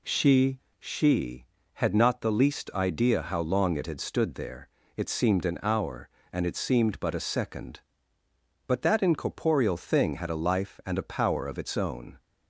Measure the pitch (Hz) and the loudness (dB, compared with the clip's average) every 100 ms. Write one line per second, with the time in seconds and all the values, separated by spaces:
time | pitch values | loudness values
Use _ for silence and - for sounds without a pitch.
0 | - - 147 131 131 135 _ _ - - | -6 2 4 6 4 -2 _ _ -14 0
1 | 147 117 62 64 - _ _ - 117 104 | 2 2 0 -8 -18 _ _ -2 0 4
2 | 120 - 113 107 143 - - 95 95 78 | 4 2 -2 4 2 2 -8 -2 -2 2
3 | 123 98 78 90 82 98 95 78 76 73 | 2 2 0 -2 0 2 2 0 -4 -8
4 | - 123 101 71 62 64 - _ _ - | -4 -2 -2 -4 -10 -10 -18 _ _ -6
5 | 101 - 113 95 87 85 104 110 82 64 | -6 0 2 2 0 -2 -2 -2 -2 -8
6 | 73 _ _ 90 87 - - 127 113 95 | -14 _ _ -2 -2 -2 0 2 2 0
7 | 85 82 - 135 104 67 64 - _ _ | -4 -4 -4 -4 -4 -8 -12 -14 _ _
8 | _ _ _ _ _ _ - 127 160 208 | _ _ _ _ _ _ -4 0 2 2
9 | 185 160 104 - 160 151 110 87 - 151 | 2 2 -2 -2 0 4 2 0 0 2
10 | 95 76 85 80 85 92 98 - - 87 | 2 -2 -4 -2 0 0 -2 -10 -4 -4
11 | - - 110 76 69 67 - 120 92 62 | -4 -2 0 0 -4 -6 -6 -4 -4 -4
12 | 57 67 _ _ | -12 -18 _ _